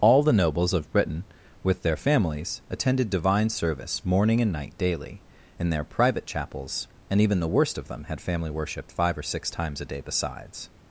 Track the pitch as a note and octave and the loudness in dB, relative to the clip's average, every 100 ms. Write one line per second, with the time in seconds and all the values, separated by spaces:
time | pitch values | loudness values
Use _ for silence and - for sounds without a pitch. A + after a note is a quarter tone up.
0 | A2 C3+ D3 A2+ E2+ D#2 F2 F2 D2 G2+ | 6 6 6 4 4 2 0 0 2 0
1 | - D#2 - - - - F#2 F#2 E2+ D#2+ | 2 -4 -8 -18 -20 -4 -2 0 0 0
2 | C#3+ D3 F2 D2+ F2 - - - C3+ C3 | 2 2 2 -2 -6 -10 -10 -2 0 2
3 | A2+ F#2 F2+ G2+ A2 - E2 C2+ - - | 0 2 2 2 2 0 -2 -2 -6 -6
4 | F2+ F#2 G#2+ A#2 A2+ D#2 C#2+ - F2+ D#2+ | 0 2 4 2 0 -2 -6 -2 -2 -2
5 | - - - - - - F2 D#2 D2 - | -6 -14 -18 -20 -20 -4 0 0 -2 2
6 | B2 A2+ - D#2+ C#2 D2 C2+ - - - | 2 2 -6 -6 -6 -8 -8 -10 -10 -18
7 | - G2+ G#2 G2 E2 G#2+ D#3 - - A#1+ | -2 2 2 2 2 2 0 -2 -8 -12
8 | - D#2+ - E2+ D#2+ D2+ D#2 E2 - - | -8 -6 -4 -4 -4 -4 -6 -8 -8 -2
9 | F2 D#2 - E2+ - - E2 D2 C#2 C#2 | 0 0 -6 -6 -6 -6 -6 -6 -8 -8
10 | C#2+ - C#2 C2 - - - - - | -6 -4 -4 -8 -14 -16 -18 -20 -20